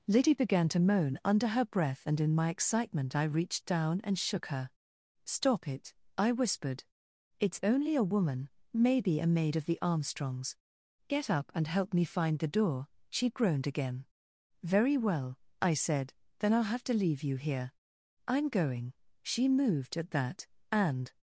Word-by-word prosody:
Liddy 250 +9 +6
began 195 - +3
to 175 - +1
moan 175 -7 +3
under 210 +4 +3
her 250 +3 +2
breath, 155 -11 -1
and 150 0 0
in 155 0 +2
my 160 +1 +2
excitement 165 - 0
I 145 - +2
reached 160 +3 -1
down 170 0 0
and 200 -3 -1
shook 190 +2 -1
her. 130 -3 -5 0.5
"Stop 255 - +1
it," 135 -1 -8 0.2
I 205 +5 +3
whispered. 185 - -1 0.5
"It's 200 -4 0
only 275 +10 +2
a 225 -10 +2
woman, 145 -9 0 0.2
maybe 230 -8 +3
a 165 - 0
maid 165 -2 +2
of 160 -3 -1
the 170 - 0
Armstrongs'. 140 -6 -2 0.5
Get 285 -3 -2
up 145 -8 0
and 160 -2 -1
help 190 +3 -1
me 175 0 +4
find 160 -3 -1
the 160 - -1
door." 150 -7 0 0.2
She 250 0 +1
groaned 175 - 0
again. 135 -2 -4 0.6
"Very 210 +11 +4
well," 155 - -1 0.2
I 175 -4 +3
said, 140 -3 0 0.3
"then 210 +1 +3
I'll 230 -1 +2
have 245 - -4
to 225 -5 +1
leave 155 -6 0
you 140 -3 -2
here. 130 -2 -4 0.5
I'm 280 +4 +1
going." 130 - -1 0.3
She 250 +3 +1
moved 220 - +1
at 165 +1 -4
that, 145 +1 -3 0.2
and 145 -13 +1
170 Hz, 170 wpm, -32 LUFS, 145-215 Hz, 0.6 s, Liddy